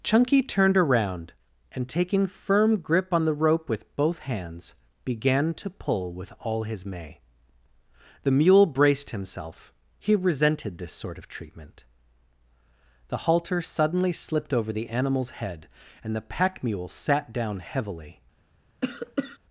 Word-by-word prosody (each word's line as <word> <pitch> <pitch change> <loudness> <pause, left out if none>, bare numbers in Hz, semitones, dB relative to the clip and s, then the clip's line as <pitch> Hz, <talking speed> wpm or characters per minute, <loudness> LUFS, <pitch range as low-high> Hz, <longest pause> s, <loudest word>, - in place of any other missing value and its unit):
Chunky 250 +4 +5
turned 195 -6 +3
around 105 - +2 0.4
and 125 -1 -4
taking 180 +7 +1
firm 205 +3 +2
grip 180 +3 +1
on 165 -1 +3
the 155 -1 +2
rope 160 +1 +2
with 110 -1 -5
both 155 +4 +1
hands 90 -9 -7 0.3
began 135 +6 +1
to 200 - -6
pull 95 - -3
with 90 +2 -11
all 110 -1 -3
his 110 -4 -7
may. 90 -6 -10 1.0
The 135 - +2
mule 185 +9 +8
braced 145 -2 +3
himself. 95 -6 -8 0.3
He 215 +1 +3
resented 150 - +1
this 90 -2 -7
sort - - -6
of - - -15
treatment. 75 -2 -14 1.3
The - - -2
halter 170 +2 +1
suddenly 175 +2 +1
slipped 150 -3 -2
over 110 -2 0
the 110 +2 -5
animal's 130 +1 -1
head, 85 -5 -8 0.3
and 110 0 -4
the 110 - -4
pack 180 - -2
mule 100 -6 -3
sat 145 +1 0
down 110 -5 -3
heavily. 80 - -7
135 Hz, 140 wpm, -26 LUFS, 105-170 Hz, 1.3 s, mule